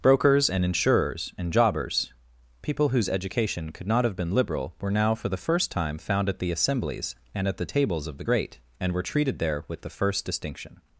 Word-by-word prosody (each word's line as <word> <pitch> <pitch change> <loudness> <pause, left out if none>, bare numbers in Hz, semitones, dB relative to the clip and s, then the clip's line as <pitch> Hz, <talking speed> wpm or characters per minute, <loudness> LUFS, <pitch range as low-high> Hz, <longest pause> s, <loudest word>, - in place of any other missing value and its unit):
Brokers 140 +1 +6
and 95 -1 +1
insurers 90 -1 +2
and 85 -2 -4
jobbers, - - +3 0.5
people 150 0 +1
whose 120 -6 +2
education 95 -3 -2
could 90 - -12
not 115 +5 +3
have 115 -5 0
been 90 0 -3
liberal, 125 -8 0
were 100 - -2
now 105 +2 +3
for 110 - -4
the 95 - -2
first 165 - +1
time 80 -4 -3
found 100 +2 0
at 95 -1 -2
the 90 -1 -1
assemblies 110 - 0 0.2
and 100 0 -1
at 95 - -1
the - - -3
tables 85 - 0
of 75 - -8
the - - -10
great, - - -1 0.2
and 90 -1 -1
were 90 0 -1
treated 150 +4 0
there 75 -3 -1
with - - -7
the - - -8
first 100 0 -1
distinction. - - -6
95 Hz, 205 wpm, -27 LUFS, 90-125 Hz, 0.5 s, Brokers